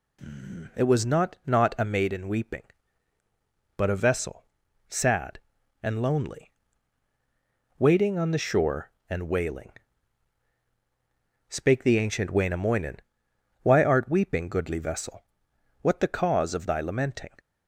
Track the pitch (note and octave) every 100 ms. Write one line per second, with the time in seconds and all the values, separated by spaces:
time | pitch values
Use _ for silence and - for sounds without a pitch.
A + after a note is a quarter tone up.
0 | _ _ - C#2+ C2 - D#2 - B2+ B2
1 | A#2 D#3 F#3 - - A#2+ A#2 - G#2+ G2+
2 | G2 F#2+ F#2+ A2 A2+ - _ _ _ _
3 | _ _ _ _ _ _ _ - G2+ G2
4 | A#2 B2+ - - _ _ _ _ _ -
5 | C3 G2+ C2+ - _ _ _ _ A#2 A2
6 | B2 D3+ F2 - - _ _ _ _ _
7 | _ _ _ _ _ _ _ _ C3 F3+
8 | G3+ F#3 E3 D#3+ - G2+ D#2 C#2+ - _
9 | _ F2+ F2 F2+ E2+ C2 - - _ _
10 | _ _ _ _ _ _ _ _ _ _
11 | _ _ _ _ _ - - C3 B2+ A2+
12 | G#2+ - F#2 F#2+ F#2+ F2 G#2 A#2 D2+ -
13 | _ _ _ _ _ _ B2+ C#3 D3 C3
14 | B2 F3+ G3 E2 F2 F#2+ E2 E2 D#2+ D#2+
15 | - - _ _ _ _ _ _ C#3+ -
16 | F3 - F3+ A#2 E2 F2 F2 D#2 D#2 G#2
17 | C#3 - - - _ _